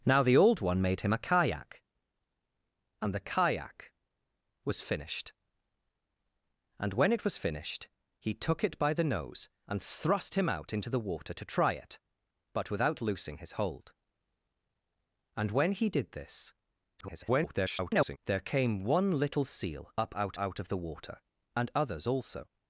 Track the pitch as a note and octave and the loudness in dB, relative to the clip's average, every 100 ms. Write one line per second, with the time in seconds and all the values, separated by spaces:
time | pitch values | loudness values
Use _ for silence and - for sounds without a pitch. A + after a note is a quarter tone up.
0 | C3 C3+ B2+ C3 G#3 A3+ F#2 F2+ F#2+ F#2+ | 6 6 8 8 8 6 2 4 4 2
1 | G2+ A2 - F3+ C#3+ D#2 - - _ _ | 2 0 2 2 2 -2 -10 -20 _ _
2 | _ _ _ _ _ _ _ _ _ _ | _ _ _ _ _ _ _ _ _ _
3 | G#3 G3 - - F3 F#2+ - - - _ | -4 -2 -2 2 2 0 -6 -16 -20 _
4 | _ _ _ _ _ _ - - - F2 | _ _ _ _ _ _ -4 -4 -2 -6
5 | C#2+ - - _ _ _ _ _ _ _ | -4 -8 -10 _ _ _ _ _ _ _
6 | _ _ _ _ _ _ _ _ G#2 F#2+ | _ _ _ _ _ _ _ _ -2 2
7 | E3+ A3+ G#3 - F2 D2+ - - - _ | 2 2 -2 -2 -2 -4 -8 -10 -12 _
8 | _ _ A2 G#2 - D#3+ G3 - D3+ D#3 | _ _ -6 -2 -2 0 -2 0 0 2
9 | E3 F#2+ B1+ - - _ - G2+ - - | 0 0 -4 -10 -12 _ -6 -6 -6 -4
10 | D#3 F#3+ - G3 F3+ E2 - G#2+ G#2+ B2 | 0 0 0 0 0 -2 -2 -4 -2 -2
11 | G#2 D#2 - F2 - - D3 E2+ - - | -2 -6 -6 -10 -4 2 2 0 -10 -16
12 | _ _ _ _ _ A2 - G2+ C3+ D#3 | _ _ _ _ _ -6 -2 0 0 2
13 | A2 F#2+ - D2 D#2 - G2+ C#2+ - _ | -2 -2 -4 -6 -8 -2 -4 -4 -16 _
14 | _ _ _ _ _ _ _ _ _ _ | _ _ _ _ _ _ _ _ _ _
15 | _ _ _ - G#2+ A2+ E3+ G3 A3 D3 | _ _ _ -4 0 2 0 0 0 0
16 | G#2 D2+ C#2+ - - _ _ _ _ - | -4 -10 -8 -8 -8 _ _ _ _ -16
17 | - - - C3 D#3+ - F#2+ - F2+ A3 | -12 -8 0 0 2 -2 -2 -2 0 2
18 | - - - F#2+ - C#3 B2 G#2 G2 E3 | 0 -2 -2 -2 0 0 2 0 0 2
19 | G3 D3+ C#3+ D3 C3+ - F2 C#2+ - - | 2 0 0 0 0 -2 -4 -6 -8 -6
20 | A2 - G2+ F#2+ G2 F2+ F#2 G2 E2 D2+ | -4 -4 -4 -2 -6 -6 -6 -4 -4 -8
21 | - - _ _ _ A#2+ A#2+ - C#3+ D#2+ | -12 -16 _ _ _ -4 -2 -2 -2 -2
22 | A#2 C3+ - - - _ | -2 -2 -4 -10 -14 _